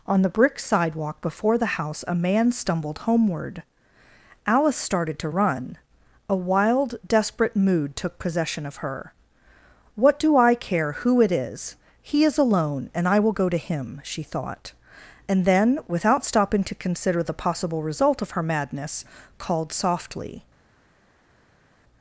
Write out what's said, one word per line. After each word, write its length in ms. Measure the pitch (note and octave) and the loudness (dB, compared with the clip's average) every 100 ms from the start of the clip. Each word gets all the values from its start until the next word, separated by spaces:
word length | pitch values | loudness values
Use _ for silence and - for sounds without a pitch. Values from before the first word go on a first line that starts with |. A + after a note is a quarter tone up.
| - | 2
On 160 | G3 | 2
the 60 | F#3+ | 2
brick 300 | G#3+ C4+ - | 4 2 2
sidewalk 600 | - G3 E3 D#3 D3+ - | -2 0 0 -2 -8 -6
before 360 | E3 - G#3+ A#3 | -8 -2 0 0
the 200 | A3+ - | -2 -4
house 260 | D3+ D#3 - | -6 -6 -4
a 80 | |
man 360 | F3 F3+ G#3 A#3 | -2 0 2 2
stumbled 480 | - - E3 D3+ D#3 | 0 -2 -2 -4 -6
homeward. 640 | - A#3 G#3+ D#3 C#3+ - - _ _ _ _ _ _ _ | 0 2 2 -2 -8 -12 -18 _ _ _ _ _ _ _
Alice 320 | - A#3+ D4+ - | 0 2 2 0
started 420 | - F3+ D#3+ D3+ | -2 -2 -2 -4
to 100 | D#3+ | -4
run. 500 | E3+ G3+ C3 B2+ - _ _ _ _ - | 0 0 0 -8 -14 _ _ _ _ -4
A 60 | |
wild, 600 | F#3+ F3+ F#3+ G#3 B3+ C4+ - - | -4 0 2 4 2 -2 -6 0
desperate 500 | A3 G#3 - A3+ G3+ | 0 0 -2 0 2
mood 400 | G3 F3 C#3+ - | 2 2 -2 -6
took 220 | F3 _ | -8 _
possession 460 | F3 E3+ D#3+ - | -4 -2 -4 -6
of 120 | C#3+ - | -10 -8
her. 360 | C#3+ C3+ - _ _ _ _ _ _ _ _ | -8 -8 -12 _ _ _ _ _ _ _ _
"What 240 | - C4 C#4+ | 4 4 6
do 180 | D#4 C#4+ | 4 6
I 180 | A#3+ | 6
care 380 | A#3+ - F3 D3+ | 4 0 0 0
who 280 | D3 A#3+ B3 | -2 2 4
it 100 | G#3+ | 4
is. 440 | E3 A#2+ G#2+ - - _ _ | 2 -2 -8 -12 -14 _ _
He 220 | - D4 | -4 2
is 160 | D#4 - | 2 4
alone, 520 | C4 F#3+ D3+ C#3 - | 4 4 2 -4 -6
and 140 | F3 F3 | -2 2
I 100 | G#3 | 2
will 140 | A3 | 2
go 160 | G3+ F#3 | 0 0
to 80 | E3+ | -2
him," 440 | - D3+ B2+ C#3+ | -4 -6 -6 -12
she 180 | - - | -12 -12
thought; 480 | D3+ D3 C3 - - _ _ - - - - | -8 -8 -8 -12 -16 _ _ -20 -20 -18 -2
and 180 | F#3+ | 2
then 360 | F#3 F#3 A3+ C#4+ - | 4 4 4 0 -2
without 360 | E3+ G#3+ B3+ | 0 2 2
stopping 380 | - A3+ G3+ G#3 | 2 0 2 0
to 120 | F#3+ | -2
consider 460 | - F3+ F3 F#3+ E3+ | -6 -4 -2 -2 -2
the 120 | E3 | -4
possible 500 | D#3+ F3+ E3 F3 D#3+ | -4 -4 -4 -4 -4
result 380 | D#3 D3+ C#4+ C#4 | -6 0 0 0
of 100 | G3+ | -4
her 120 | F#3 | -4
madness, 600 | D#3+ D#3 C#3+ C#3+ C#3+ - - - - _ | -2 -2 -4 -8 -6 -8 -10 -20 -20 _
called 360 | - E3 D#3+ | -4 -2 -2
softly. 720 | - F#3 F3 - - - - _ _ _ _ _ _ _ _ _ _ _ _ _ _ _ _ | -2 0 -2 -6 -10 -10 -12 _ _ _ _ _ _ _ _ _ _ _ _ _ _ _ _